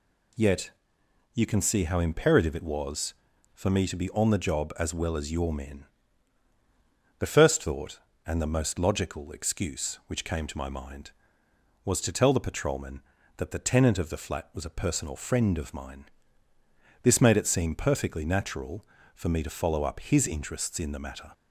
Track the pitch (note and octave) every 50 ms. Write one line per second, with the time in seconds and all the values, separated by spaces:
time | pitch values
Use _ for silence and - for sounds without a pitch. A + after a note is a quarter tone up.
0 | _ _ _ _ _ _ _ - A2 G2+ F#2 - - - _ _ _ _ _ _
1 | _ _ _ _ _ _ _ A#2+ A2 - - G2+ - - - G#2 F2+ D#2+ F#2+ F2
2 | E2+ E2 D#2+ - - D#3 E3 B2+ E2+ D#2+ D2+ E2 - D#2+ D2 D2 C#2+ C#2 D2+ -
3 | - - - _ _ _ _ _ _ _ _ - - G2+ F#2+ G2 F#2+ F#2 - F2
4 | F2 F#2 - G#2+ A2 A2+ G#2+ F#2+ F2+ F#2 D#2+ D2+ D2+ D#2 - - E2+ D#2+ F2 E2
5 | E2 E2 E2 D2+ D2 D2+ D#2+ E2+ E2+ E2+ D2+ D2 C#2 C#2 D2 C#2+ C#2+ _ _ _
6 | _ _ _ _ _ _ _ _ _ _ _ _ _ _ _ _ _ _ _ _
7 | _ _ _ _ G#2 - - D3 D#3 D#3 - - - - C#2 C#2 - - - -
8 | _ _ _ _ _ - E2 E2 D#2+ D2+ D#2 D#2+ D2+ - - - E2+ F#2+ G#2 -
9 | F2 - - D2+ D2 D#2 D#2 - - - - - G#2 D#2 C2 - - - - -
10 | _ _ - - - - F#2 E2 D#2 C#2+ - - C2+ C2+ C#2 C2 B1+ C#2 C#2 C#2+
11 | C#2 - _ _ _ _ _ _ _ _ _ _ _ _ _ _ _ G2 F#2 -
12 | - G#2 F2 - B2+ C3+ C#3 B2 - - - - - D2 C2+ C2+ C#2 C2+ C#2 C#2
13 | _ _ _ _ _ _ _ - - - - - _ - - B2+ C3+ B2 G2+ F#2+
14 | E2 D#2 D#2 - - - C#2+ C#2 - _ _ - D2+ E2 _ - - F2 - -
15 | D#2+ D2+ C2 - - - B2+ B2 A#2 G2+ F2+ D#2 - - - C#2 C2+ C2+ C2+ C2+
16 | C#2 - _ _ _ _ _ _ _ _ _ _ _ _ _ _ _ _ _ _
17 | - B2 A2+ - C3 A#2 G#2+ G2+ - - - F#2+ E2+ E2 D#2 - - D3 C#3+ -
18 | - F2 - E2 D#2 D#2+ F#2 G2 - - - - C2 C2 E2+ G#2+ _ _ _ _
19 | - _ _ - - E2+ E2+ E2 D2+ D2+ - - - E2+ D#2 D2+ D2 C2+ - -
20 | - - D3 D3 - - D#2 D2 C#2+ - D#2+ - - - - - E2+ D2 D2 C#2
21 | C#2+ C#2+ - - - - - _ _ _